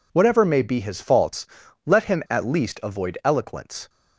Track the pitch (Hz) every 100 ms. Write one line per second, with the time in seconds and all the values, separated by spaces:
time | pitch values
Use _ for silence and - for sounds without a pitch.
0 | _ - 220 233 196 143 110 123 101 92
1 | - 123 78 - - - - _ - 202
2 | - 175 - 117 101 165 110 - 104 101
3 | 92 87 139 147 - 71 - - - _
4 | _